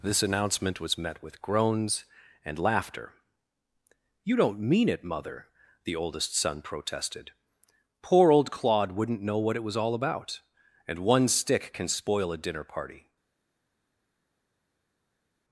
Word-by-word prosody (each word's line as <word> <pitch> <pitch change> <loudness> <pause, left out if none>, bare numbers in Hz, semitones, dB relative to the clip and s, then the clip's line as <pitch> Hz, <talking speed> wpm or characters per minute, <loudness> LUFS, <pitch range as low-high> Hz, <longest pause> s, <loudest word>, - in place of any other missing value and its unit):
This 100 +1 +3
announcement 95 -3 0
was 80 - 0
met 85 -1 -8
with 80 - -17
groans 110 +1 0 0.4
and 75 0 -9
laughter. 85 - -1 1.1
"You 235 - +1
don't 105 - +2
mean 170 - +3
it, - - -2
Mother," - - -9 0.4
the - - -4
oldest - - -3
son - - 0
protested. - - -7 0.7
"Poor 180 -4 +7
old 145 -3 +6
Claude 105 -4 +1
wouldn't 110 +3 -3
know 105 +1 -2
what 110 +1 0
it 115 - -5
was 105 +1 -5
all 115 +1 0
about, 115 - -4 0.5
and 85 +1 -6
one 125 +6 +5
stick 125 +1 +2
can - - -5
spoil 100 -4 -1
a 80 - -7
dinner 80 -2 -7
party." - - -11
105 Hz, 135 wpm, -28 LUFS, 95-115 Hz, 1.1 s, Poor